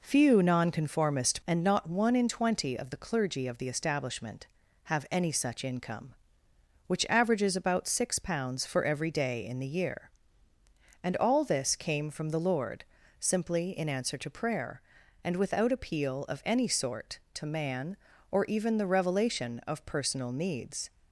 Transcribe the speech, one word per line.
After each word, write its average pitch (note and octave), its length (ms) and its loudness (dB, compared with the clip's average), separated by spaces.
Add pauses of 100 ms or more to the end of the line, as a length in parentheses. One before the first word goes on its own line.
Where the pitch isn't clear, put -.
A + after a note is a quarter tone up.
Few C#4 400 8
nonconformist D#3+ 1040 2
and E3+ 180 2
not G3 240 2
one G#3+ 280 2
in B3 120 4
twenty G#3+ 520 0
of B2+ 120 -8
the C#3+ 60 -8
clergy F#3 500 -2
of A#2+ 120 -6
the B2+ 100 -4
establishment, B2+ 800 -4 (380)
have D3+ 260 0
any D3+ 180 2
such B2+ 360 -2
income, B2 480 -6 (760)
which - 220 0
averages G#3+ 460 4
about F3+ 300 0
six - 320 -2
pounds C3+ 480 -2
for - 180 0
every D3+ 280 0
day B2 340 -2
in B2+ 140 -6
the C3+ 80 -4
year E3 420 -4 (920)
and F3+ 140 0
all C#4 260 4
this C#3 320 0
came D3+ 340 -2
from D#3 200 -4
the D#3+ 100 0
Lord, E3 440 0 (360)
simply F3 500 0
in D#3+ 180 -4
answer C3+ 300 -2
to - 140 -8
prayer, F#3 500 -4 (420)
and F3 120 0
without G3+ 360 2
appeal C#3+ 540 -2
of - 180 -6
any A#3 240 2
sort - 520 -4 (160)
to - 100 -8
man D3+ 500 -4 (360)
or G3 140 2
even A3 320 0
the G#3 80 2
revelation F3+ 720 2
of - 260 -6
personal C3 460 -2
needs. D3 580 -4 (220)